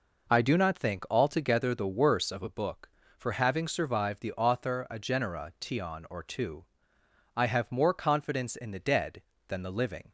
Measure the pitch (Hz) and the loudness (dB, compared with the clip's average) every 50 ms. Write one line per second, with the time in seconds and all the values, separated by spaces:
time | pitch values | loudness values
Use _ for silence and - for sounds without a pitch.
0 | _ _ _ _ _ _ 120 120 117 131 151 175 190 190 185 - - 113 101 95 | _ _ _ _ _ _ 4 4 6 4 4 4 4 2 0 0 -2 -2 -2 -4
1 | - - 110 113 135 147 - 165 139 - 117 117 127 123 120 - 104 98 95 107 | -6 0 4 4 4 4 2 -2 2 2 2 2 2 0 -2 0 -2 -2 2 4
2 | 143 151 120 92 - - 98 92 92 87 _ - 107 92 76 _ - _ _ _ | 4 4 4 2 0 -4 -4 -6 -8 -8 _ -4 -4 -4 -4 _ -18 _ _ _
3 | _ _ _ _ - 123 104 - 127 127 135 160 165 160 - - 165 135 120 107 | _ _ _ _ -6 -4 0 2 2 2 2 0 -4 -4 -2 -4 -2 0 0 0
4 | 104 101 104 _ - 107 - - 113 120 123 - - 131 127 127 123 - - 110 | 0 0 -2 _ -6 -8 -2 2 2 2 2 2 -2 -4 -4 -4 -6 -8 -10 -8
5 | - - 127 135 123 98 85 78 76 85 - _ - - 135 110 92 82 80 80 | -2 -2 0 0 0 -2 -4 -6 -8 -10 -10 _ -8 -4 -4 -4 -4 -6 -8 -10
6 | 85 - 90 87 82 - - - 123 87 76 78 - _ _ _ _ _ _ _ | -10 -10 -10 -10 -10 -8 -6 -4 -4 -4 -6 -10 -14 _ _ _ _ _ _ _
7 | _ _ _ _ _ _ _ 120 123 117 104 120 117 _ 123 123 147 175 180 - | _ _ _ _ _ _ _ 0 0 2 2 0 -2 _ 0 2 4 4 2 2
8 | - 156 147 147 - - 135 131 123 113 - - 120 110 98 92 - - 139 110 | 2 2 2 2 0 -2 -4 -4 -4 -4 -6 -8 -8 -8 -8 -4 0 2 2 2
9 | 78 78 - - _ _ _ _ _ _ 98 92 92 92 92 104 - 107 90 78 | 2 -2 -8 -16 _ _ _ _ _ _ -6 -4 -4 -4 -2 -2 -2 -2 -4 -10
10 | - - | -12 -16